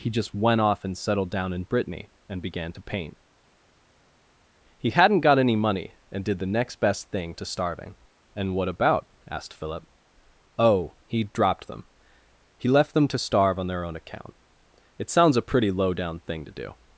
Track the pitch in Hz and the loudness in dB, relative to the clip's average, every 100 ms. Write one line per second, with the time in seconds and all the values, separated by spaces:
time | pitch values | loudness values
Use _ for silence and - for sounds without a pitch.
0 | 123 113 104 101 113 113 107 101 95 90 | -2 -2 -4 0 2 4 2 0 -4 -6
1 | - 101 92 98 92 90 90 123 101 82 | -2 0 0 -4 -4 -4 -2 -2 -2 -10
2 | - _ - 95 87 87 82 90 - 101 | -14 _ -12 -8 -6 -6 -8 -10 -8 -8
3 | 78 - _ _ _ _ _ _ _ _ | -8 -14 _ _ _ _ _ _ _ _
4 | _ _ _ _ _ _ _ _ 120 160 | _ _ _ _ _ _ _ _ 0 4
5 | 190 196 147 139 127 110 107 95 82 - | 6 6 6 6 4 4 2 0 -6 -16
6 | _ 98 95 92 92 110 120 - 107 98 | _ -6 -2 -2 0 -2 -2 0 0 0
7 | - 101 85 82 95 - 87 82 101 95 | -6 -6 -6 -10 -10 -4 -4 -6 -14 -18
8 | _ _ _ 107 98 92 92 87 131 - | _ _ _ -6 -2 0 -2 0 0 0
9 | - _ - 76 - - 78 82 - _ | -4 _ -12 -10 -10 -10 -8 -8 -12 _
10 | _ _ _ _ _ - 117 98 80 _ | _ _ _ _ _ 2 4 4 0 _
11 | _ 117 104 - 98 90 - - - _ | _ -4 -4 0 0 0 -8 -16 -18 _
12 | _ _ _ _ _ _ 127 139 147 156 | _ _ _ _ _ _ 2 4 4 2
13 | 147 127 - 107 98 92 92 90 85 82 | 2 0 0 2 2 2 -4 -4 -6 -10
14 | - - - _ _ _ _ _ _ - | -12 -16 -16 _ _ _ _ _ _ -10
15 | - - 170 120 - 127 107 92 95 90 | -2 4 4 4 2 2 2 2 0 0
16 | 87 82 - 82 71 65 50 - _ | -4 -8 -8 -10 -8 -12 -14 -14 _